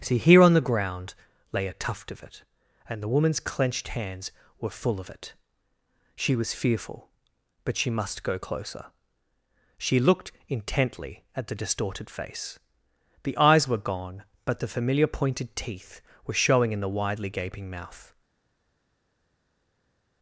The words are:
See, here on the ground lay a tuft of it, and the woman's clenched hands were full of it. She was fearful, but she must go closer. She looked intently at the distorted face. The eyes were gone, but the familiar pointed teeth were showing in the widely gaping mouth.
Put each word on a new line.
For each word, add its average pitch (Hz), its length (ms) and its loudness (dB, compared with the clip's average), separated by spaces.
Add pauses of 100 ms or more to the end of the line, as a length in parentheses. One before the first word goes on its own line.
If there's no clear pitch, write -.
See, - 160 -2
here 175 240 10
on 175 120 10
the 151 140 4
ground 95 460 -2 (380)
lay 98 160 -2
a 90 60 -6
tuft - 380 -8
of - 120 -12
it, - 200 -20 (460)
and 110 140 -6
the 107 60 -4
woman's 151 300 2
clenched - 500 -2
hands 95 420 -6 (280)
were 110 120 -4
full 110 280 -2
of 92 120 -12
it. - 240 -18 (800)
She - 200 0
was 117 200 -2
fearful, - 540 -2 (560)
but 131 120 -4
she - 140 -2
must 110 320 -4
go 92 160 -2
closer. - 480 -8 (920)
She - 220 0
looked 160 320 2 (160)
intently 110 760 -4 (120)
at 127 120 -6
the - 80 -6
distorted 104 540 -6
face. - 480 -10 (680)
The 135 140 -4
eyes 151 300 8
were 123 100 0
gone, 92 460 -6 (200)
but 123 160 -2
the 117 80 -4
familiar 135 400 2
pointed 135 480 -2
teeth - 460 -10 (240)
were - 80 -6
showing 123 380 4
in 104 100 -2
the 98 80 -2
widely 101 400 -2
gaping 98 400 -6
mouth. - 460 -14 (2000)